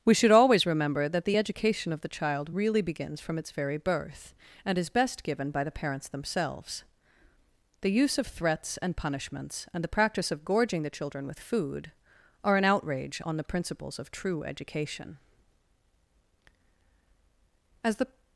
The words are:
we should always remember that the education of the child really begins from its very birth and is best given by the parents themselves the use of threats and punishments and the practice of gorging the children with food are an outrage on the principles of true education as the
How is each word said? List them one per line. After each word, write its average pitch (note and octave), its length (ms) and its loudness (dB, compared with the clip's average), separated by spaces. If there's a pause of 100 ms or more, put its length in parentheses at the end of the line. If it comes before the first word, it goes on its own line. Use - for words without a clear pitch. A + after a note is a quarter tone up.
we A3+ 120 8
should A3+ 160 6
always A3+ 340 10
remember D3 420 2
that E3+ 180 -2
the G3 120 2
education G3 560 0
of D#3 80 -4
the - 80 -8
child D3 440 -4
really G#3+ 300 2
begins D3+ 380 -6
from D#3+ 180 -4
its D#3 120 -8
very C#3+ 280 -2
birth D3+ 580 -4 (280)
and F#3 140 0
is E3+ 120 -2
best B3 340 0
given C#3+ 260 -4
by C#3+ 140 0
the D#3 80 -4
parents C#3 360 -6
themselves C#3 760 -6 (960)
the G3 80 2
use B3+ 280 2
of C4 100 -2
threats - 520 -2
and F3 160 -2
punishments C#3 800 -6
and E3+ 100 -2
the E3+ 40 -6
practice G#3+ 420 0
of D3+ 140 -4
gorging F#3+ 400 0
the D3 60 -4
children C#3 360 -8
with - 140 -12
food D3 520 -4 (520)
are G3+ 120 4
an G3 80 4
outrage C#3 600 0
on D#3+ 140 -2
the D#3 40 -4
principles - 560 -6
of - 120 -12
true E3+ 340 -6
education C#3+ 720 -8 (2750)
as A3 140 0
the - 200 -4 (180)